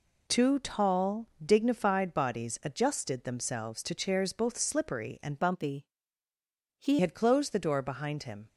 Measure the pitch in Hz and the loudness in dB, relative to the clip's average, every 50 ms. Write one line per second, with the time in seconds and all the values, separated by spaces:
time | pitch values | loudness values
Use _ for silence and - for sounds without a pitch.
0 | _ _ _ _ _ _ - 240 247 262 277 277 - - - - 208 196 185 185 | _ _ _ _ _ _ 2 4 4 4 4 0 -2 -6 -2 2 2 4 4 2
1 | 190 196 208 220 226 _ _ _ 156 151 208 220 220 240 233 - - 208 190 190 | 2 0 -2 -4 -10 _ _ _ 4 4 4 6 6 2 0 2 2 2 2 2
2 | 190 180 - 160 139 123 117 117 117 117 - - - 147 - - 226 277 - - | 0 0 0 0 0 0 -2 -4 -6 -6 -8 -6 -8 -8 -2 2 2 2 2 -2
3 | - - 139 123 _ 131 123 120 - - 135 117 110 113 113 - - - 170 - | -4 -4 -6 -6 _ -8 -6 -6 -4 -4 -4 -4 -6 -6 -8 -8 -8 -8 -6 -4
4 | - 196 190 190 190 180 - - 226 240 - - - - - 302 311 - 143 117 | -2 -2 0 0 0 -2 -2 -2 -2 -2 -2 -2 -4 -2 -2 -2 -2 -2 -6 -6
5 | 110 120 123 - - 143 147 - 180 180 185 - 160 143 139 143 - _ _ _ | -6 -8 -10 -8 -8 -8 -4 0 0 0 0 0 -4 -6 -6 -6 -12 _ _ _
6 | _ _ _ _ _ _ _ _ _ _ _ _ _ _ _ _ - - 277 285 | _ _ _ _ _ _ _ _ _ _ _ _ _ _ _ _ 0 2 4 4
7 | 185 170 - - 220 233 254 285 285 - - 202 - 160 143 139 131 139 131 123 | 2 0 0 2 4 6 6 4 4 0 -4 -2 0 0 0 0 -2 -4 -6 -6
8 | 151 147 151 147 - 131 104 101 107 - _ | -4 -4 -4 -6 -6 -10 -12 -12 -16 -18 _